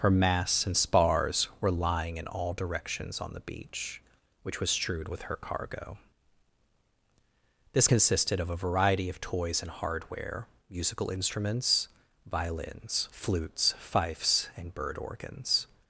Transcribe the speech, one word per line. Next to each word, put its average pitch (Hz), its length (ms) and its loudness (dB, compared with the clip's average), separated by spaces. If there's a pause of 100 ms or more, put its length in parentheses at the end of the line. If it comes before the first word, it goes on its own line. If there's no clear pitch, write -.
Her 104 80 6
masts 92 560 6
and 90 100 -2
spars 80 720 4 (120)
were 101 100 2
lying 85 480 0
in 80 80 -6
all 87 300 -4
directions - 680 -6
on - 120 -8
the - 60 -10
beach, - 600 -10 (400)
which - 180 -8
was 90 120 0
strewed 82 400 -2
with - 140 -6
her - 120 -4
cargo. - 640 -8 (1800)
This - 160 6
consisted 101 560 4
of 90 80 -2
a 85 80 -2
variety 92 500 2
of - 140 -8
toys 85 400 -2
and 85 100 -8
hardware, - 760 -6 (220)
musical 90 400 -2
instruments, 104 760 0 (420)
violins, - 800 -4
flutes, - 680 0
fifes, - 800 0
and 87 160 -10
bird 71 240 -6
organs. - 680 -2 (240)